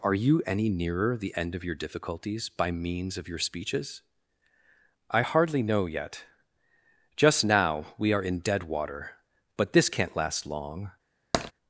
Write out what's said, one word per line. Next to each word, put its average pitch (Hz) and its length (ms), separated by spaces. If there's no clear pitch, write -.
"Are 101 120
you 131 320
any 104 200
nearer 90 480
the 101 220
end 85 160
of 90 100
your 87 120
difficulties 87 760
by 87 220
means 87 480
of 87 80
your 85 100
speeches?" - 640
"I 113 100
hardly 156 420
know 107 260
yet. 76 360
Just 147 260
now 90 540
we 107 160
are 101 100
in 92 160
dead 101 240
water; 76 540
but 104 160
this 165 160
can't - 260
last 78 320
long. 76 460